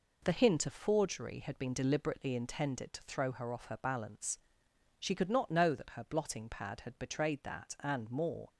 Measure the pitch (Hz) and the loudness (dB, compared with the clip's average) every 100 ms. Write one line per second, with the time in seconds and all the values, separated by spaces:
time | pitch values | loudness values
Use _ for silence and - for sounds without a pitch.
0 | _ _ - 170 247 156 143 - - 208 | _ _ -2 6 6 6 2 -2 2 4
1 | 190 - 113 104 - 135 131 127 131 143 | 4 0 -6 -6 -8 -4 -2 2 2 2
2 | 160 - 139 123 120 - 147 127 - - | 0 -2 -2 -2 -2 -2 -2 -2 -6 -12
3 | - - 131 127 120 120 - 113 131 127 | -8 -2 -2 -2 -6 -6 -8 -4 -2 -2
4 | 107 104 - - _ _ _ _ _ _ | -6 -8 -6 -6 _ _ _ _ _ _
5 | - - 185 247 - 165 175 131 - - | -2 0 4 2 4 4 4 4 -6 -12
6 | 113 156 143 113 110 - 101 117 123 - | -2 -2 -2 -8 -8 -8 -6 -6 -10 -8
7 | 127 - 156 143 - 82 - - 143 139 | -8 -2 0 -2 -6 -10 -10 -6 -2 -2
8 | 110 127 165 110 110 | -2 -2 -2 -2 -10